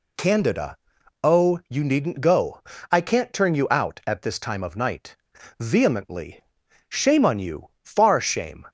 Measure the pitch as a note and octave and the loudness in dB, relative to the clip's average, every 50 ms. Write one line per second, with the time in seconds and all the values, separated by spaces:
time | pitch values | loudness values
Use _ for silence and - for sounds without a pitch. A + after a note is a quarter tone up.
0 | _ _ _ - - F3+ G#3 G#3+ F3+ A#2+ F#2 E2 D2 C#2 - _ _ _ _ _ | _ _ _ -4 -2 0 0 2 0 0 -2 -2 -8 -10 -12 _ _ _ _ _
1 | _ _ _ _ - D3+ E3 F3 F3 F3+ F3 E3+ _ _ A#2+ C#3 D3 C#3 C3 C#3+ | _ _ _ _ 2 4 4 4 4 2 0 -2 _ _ -4 -4 -2 0 0 0
2 | C#3 E3+ - C#3+ C3 D#3+ F3+ C#3+ F2 C#2+ - - _ - - - - - - F3 | -2 -4 -6 0 2 4 4 4 2 -2 -6 -14 _ -20 -20 -20 -2 0 0 0
3 | F3 - A#3 B3 A#3+ - - - G3 F3+ D#3+ C#3+ C3+ - A#2+ D3 A2 D#2+ - - | 2 2 0 0 0 -4 -2 0 0 2 2 0 2 2 2 0 0 -4 -8 -8
4 | _ G#2+ G#2+ - - A2+ G2+ - - B2+ G#2+ G2 F#2 F2 D#2+ G#2 B2 B2 F2 C#2 | _ -6 -6 -4 -4 -8 -8 -6 -8 -8 -6 -6 -6 -8 -6 -4 -4 -4 -4 -8
5 | _ - - _ _ _ _ - - - _ _ A2+ A2+ C3+ A3 C4+ F#3 B2 G2+ | _ -20 -20 _ _ _ _ -20 -20 -20 _ _ -4 0 2 2 2 2 0 -2
6 | F#2+ - F2+ F2 D2+ D#2+ - - _ _ _ _ _ _ _ _ _ _ - - | -6 -8 -10 -10 -10 -12 -16 -20 _ _ _ _ _ _ _ _ _ _ -8 0
7 | - C4 D4+ D#4 B3 D#3+ A2+ G2+ F#2+ F2 D#2 D2 - _ _ _ _ - - - | 2 2 4 4 4 2 2 0 -4 -6 -8 -10 -12 _ _ _ _ -4 2 4
8 | A3 A3 F3 B2 - - - A2+ E2+ D#2 - - - - | 4 4 4 2 0 -4 -6 -6 -8 -10 -14 -18 -20 -20